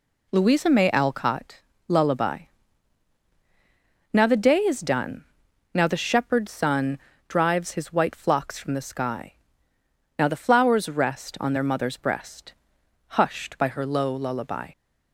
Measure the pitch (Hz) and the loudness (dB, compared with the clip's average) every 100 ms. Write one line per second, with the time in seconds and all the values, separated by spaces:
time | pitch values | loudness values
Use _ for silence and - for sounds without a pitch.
0 | _ _ _ 190 190 294 349 247 185 127 | _ _ _ 2 4 2 4 4 4 2
1 | 139 - 123 127 - - _ _ - 170 | 0 0 -2 -2 -10 -20 _ _ 0 2
2 | 147 127 107 - - _ _ _ _ _ | 2 0 -2 -4 -14 _ _ _ _ _
3 | _ _ _ _ _ _ _ _ _ _ | _ _ _ _ _ _ _ _ _ _
4 | _ 214 226 240 247 330 415 269 160 127 | _ 2 4 4 4 4 2 -2 -2 -2
5 | - - - _ _ _ _ 180 170 175 | -4 -10 -16 _ _ _ _ 0 0 0
6 | - 240 - 240 208 - 156 139 135 139 | 0 0 2 -2 -2 -4 0 0 -2 -6
7 | _ _ _ 175 165 175 175 - 156 170 | _ _ _ 0 2 0 -4 -10 -4 -2
8 | 160 - - 143 - - - 139 - - | -2 -2 0 0 -2 -12 -6 -6 -6 -6
9 | 123 107 - _ _ _ _ _ _ _ | -6 -6 -12 _ _ _ _ _ _ _
10 | _ - - 156 - 240 254 226 180 147 | _ -2 -2 -2 2 4 4 2 -2 -2
11 | 131 139 - - 139 135 139 135 123 - | -2 -2 -16 -8 -4 -2 -2 -2 -4 -4
12 | 135 - - - - _ _ _ _ _ | -4 -4 -8 -20 -20 _ _ _ _ _
13 | _ - 170 - - - 135 139 139 143 | _ 0 0 -2 -16 -4 -4 -4 -4 -2
14 | 139 131 135 127 120 71 60 _ _ _ | -2 -4 -6 -6 -8 -10 -10 _ _ _
15 | _ | _